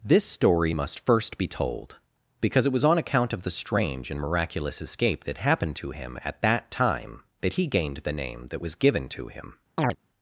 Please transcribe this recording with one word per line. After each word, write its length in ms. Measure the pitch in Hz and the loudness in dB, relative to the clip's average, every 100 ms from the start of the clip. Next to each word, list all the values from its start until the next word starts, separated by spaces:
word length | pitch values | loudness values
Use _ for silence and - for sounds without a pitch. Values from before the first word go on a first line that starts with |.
This 220 | 107 185 | 6 4
story 480 | - - 113 85 82 | 4 2 4 6 2
must 340 | 80 71 - | 0 -2 -2
first 320 | - 113 - - | 4 4 2 -4
be 120 | 90 | -6
told, 500 | - 65 57 55 - _ _ _ _ | -2 -2 -2 -10 -20 _ _ _ _
because 240 | 110 135 | 2 4
it 80 | 123 | 4
was 120 | 127 | 4
on 140 | 147 170 | 4 4
account 340 | - 131 120 | 2 0 0
of 100 | 92 | -2
the 80 | 92 | -4
strange 640 | - - 101 80 65 64 | -6 0 0 0 -4 -6
and 80 | 73 | -4
miraculous 600 | 73 85 82 82 73 - | 0 0 0 -2 -4 -4
escape 440 | 76 - 117 78 | -6 0 0 0
that 140 | - 69 | -6 -2
happened 360 | 131 160 82 73 | 0 0 0 -4
to 140 | 71 | -8
him 260 | 69 64 64 | -8 -10 -8
at 180 | 76 - | -8 0
that 300 | 110 113 - | 0 0 -4
time 540 | - 127 78 107 - _ _ | -2 0 0 -6 -16 _ _
that 140 | 92 | -2
he 120 | - 170 | 0 0
gained 300 | 98 76 71 | 0 0 -4
the 140 | 76 | -4
name 340 | 73 65 58 62 | -4 -6 -8 -8
that 100 | 80 | -6
was 160 | 82 - | -6 4
given 320 | 139 104 65 | 4 4 -4
to 180 | - 58 | -10 -10
him. 320 | - - - _ - 135 - _ _ | -12 -16 -18 _ -2 -2 -2 _ _